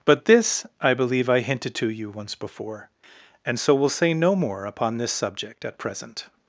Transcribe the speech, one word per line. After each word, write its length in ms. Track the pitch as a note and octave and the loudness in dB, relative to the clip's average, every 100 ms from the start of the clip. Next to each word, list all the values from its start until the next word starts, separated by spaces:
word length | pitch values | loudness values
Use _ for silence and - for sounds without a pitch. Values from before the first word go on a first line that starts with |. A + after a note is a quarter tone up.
But 200 | - D3 | 4 2
this 400 | - A#3 A3 - - _ | 6 6 6 -4 -8 _
I 120 | C#3+ | 0
believe 360 | B2+ B2 B2+ B2 | 2 0 0 2
I 120 | B2 | 2
hinted 340 | A2+ C3 B2+ - | 0 -4 -4 -4
to 140 | A2+ | -4
you 200 | A2 G#2 | -4 -10
once 240 | G#2 G#2 | -10 -14
before; 560 | - G#2 - G#2+ G#2+ - _ - - - _ | -12 -12 -10 -12 -12 -16 _ -20 -20 -20 _
and 160 | - A#2+ | -6 -2
so 140 | - | 2
will 160 | C#3 C#3+ | 4 2
say 240 | - E3+ | 2 0
no 200 | D#3+ E3+ | 2 2
more 300 | G3 C3 G2 G2+ | 2 0 -4 -8
upon 320 | - A#2 A#2 | -2 -2 -2
this 140 | A#2+ | -4
subject 520 | - G#2 G2 G#2+ - | -2 -4 -6 -12 -10
at 140 | A#2 - | -12 -8
present. 480 | A2 G2+ A#2 A2 - _ | -10 -8 -14 -16 -18 _